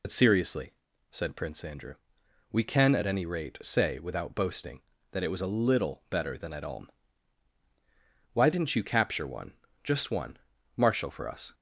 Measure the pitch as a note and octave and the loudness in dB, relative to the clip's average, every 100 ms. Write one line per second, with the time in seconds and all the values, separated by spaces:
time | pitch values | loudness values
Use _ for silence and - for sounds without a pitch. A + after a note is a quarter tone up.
0 | F#2+ - B2 G2 E2+ - C2+ _ _ _ | -2 4 6 6 2 -4 -8 _ _ _
1 | _ - E2+ - D#2+ D#2 D#2+ D2 - - | _ -6 -6 -4 -8 -6 -10 -10 -12 -16
2 | _ _ _ _ _ A2 A2+ C#3 C3+ A#2 | _ _ _ _ _ -2 0 4 4 4
3 | G2 F#2+ E2+ E2+ D#2 - - - E2+ C2+ | 2 -2 -2 -4 -6 -8 -2 2 2 -2
4 | E2 F2 F2 - F#2 - - B1 _ _ | -4 -4 -4 -2 -2 -2 -10 -16 _ _
5 | _ F#2+ F2 F2+ F#2+ G#2+ A#2+ B2+ F2 - | _ -2 -2 -2 -2 0 2 4 2 -4
6 | _ F2+ C#2+ B1+ D#2+ D2 D2 A1+ - _ | _ -4 -2 -6 -8 -8 -8 -10 -12 _
7 | _ _ _ _ _ _ _ _ _ _ | _ _ _ _ _ _ _ _ _ _
8 | _ _ _ A#2 C3+ D3+ D#3 A#2 - A2+ | _ _ _ 4 4 4 0 0 2 2
9 | G#2+ - C#2+ A#1 G1+ _ _ _ - C#3+ | 2 -2 -6 -8 -12 _ _ _ -2 0
10 | - G2+ A#1+ - _ _ _ - A#2 G#2+ | 0 -2 -4 -14 _ _ _ 2 2 2
11 | C#2 - A1+ - - _ | -6 -6 -8 -8 -16 _